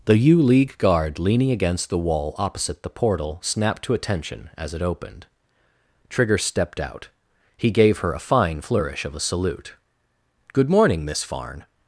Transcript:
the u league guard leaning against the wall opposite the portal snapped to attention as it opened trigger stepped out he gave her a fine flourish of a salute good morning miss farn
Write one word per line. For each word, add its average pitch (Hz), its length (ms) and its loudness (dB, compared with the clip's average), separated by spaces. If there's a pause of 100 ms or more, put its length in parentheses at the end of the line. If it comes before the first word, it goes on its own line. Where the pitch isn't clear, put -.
the 110 120 6
u 156 240 6
league 131 380 4
guard 80 400 2
leaning 120 320 0
against 90 400 -2
the 92 60 -2
wall 78 420 -2
opposite - 420 -6
the 87 80 -10
portal 87 520 -2
snapped - 420 -2
to 131 100 -2
attention 90 640 -6
as 78 160 -8
it 82 80 -6
opened 90 460 -6 (840)
trigger 107 300 2
stepped - 400 -2
out - 300 -10 (460)
he - 140 0
gave 107 300 4
her 85 140 -2
a - 60 -8
fine 82 420 0
flourish 76 440 -4
of 76 100 -8
a - 120 -6
salute 90 500 -4 (800)
good 135 160 2
morning 175 340 4
miss 76 220 -6
farn 65 400 -10 (240)